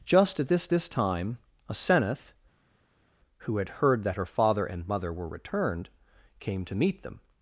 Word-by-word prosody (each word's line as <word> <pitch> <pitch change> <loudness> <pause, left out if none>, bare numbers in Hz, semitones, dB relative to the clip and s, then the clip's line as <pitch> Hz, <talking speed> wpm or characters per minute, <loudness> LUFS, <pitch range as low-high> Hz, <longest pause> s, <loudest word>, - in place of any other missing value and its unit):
Just 190 -1 +5
at 145 - 0
this 175 +2 +3
this 175 0 +2
time, 95 +5 -2 0.3
Aseneth, - - +2 1.1
who 115 -3 -4
had 95 -2 -5
heard 130 -7 +5
that 100 0 -2
her 95 - -2
father 110 +2 +2
and 85 -1 -8
mother 95 -5 -3
were 85 -1 -8
returned, 85 +2 -4 0.5
came 95 -1 -5
to 95 - -8
meet 185 - +1
them. - - -14
105 Hz, 160 wpm, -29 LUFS, 90-150 Hz, 1.1 s, Just